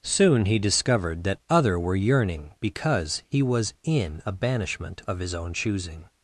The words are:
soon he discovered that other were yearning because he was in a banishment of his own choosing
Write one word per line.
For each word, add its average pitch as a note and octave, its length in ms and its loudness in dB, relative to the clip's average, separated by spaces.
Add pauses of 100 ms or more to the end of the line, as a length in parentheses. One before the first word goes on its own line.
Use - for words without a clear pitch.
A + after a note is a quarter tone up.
soon C#3+ 420 6
he A2 140 2
discovered F#2 640 0
that F#2+ 260 -2
other B2 300 4
were F2 160 0
yearning G2 640 0
because A2 720 -2
he C#3 120 0
was A#2+ 320 0 (100)
in G2 420 -2
a G#2+ 60 -4
banishment G2 760 -4
of F#2+ 120 -4
his F2+ 140 -6
own E2+ 200 -6
choosing E2+ 540 -4 (180)